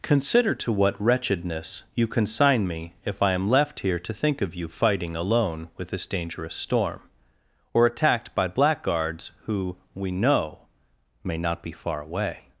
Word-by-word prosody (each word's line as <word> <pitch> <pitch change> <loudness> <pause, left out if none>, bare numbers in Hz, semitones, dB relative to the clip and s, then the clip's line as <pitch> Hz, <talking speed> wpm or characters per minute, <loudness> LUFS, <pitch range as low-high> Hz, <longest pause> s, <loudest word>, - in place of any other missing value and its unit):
Consider 165 - +4
to 115 - -2
what 100 -1 +2
wretchedness 100 -9 0
you 115 -1 +2
consign 110 +1 +3
me 85 0 -7
if 100 -1 -5
I 100 -1 +4
am 95 +2 0
left 145 +4 +3
here 90 -3 0
to 95 +6 -6
think 145 +5 0
of 95 -3 -2
you 85 -1 -5
fighting 85 -1 0
alone 85 -3 0
with - - -7
this - - -2
dangerous 85 -3 -5
storm, - - 0 0.7
or 120 0 +6
attacked 120 -1 +2
by 95 - +2
blackguards 90 - 0
who 95 -4 -3 0.2
we 95 -1 -4
know 95 - +1 0.6
may 85 -3 -3
not 85 0 -2
be - - -8
far 75 - -5
away!' 90 +8 -5
100 Hz, 160 wpm, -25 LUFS, 85-120 Hz, 0.7 s, or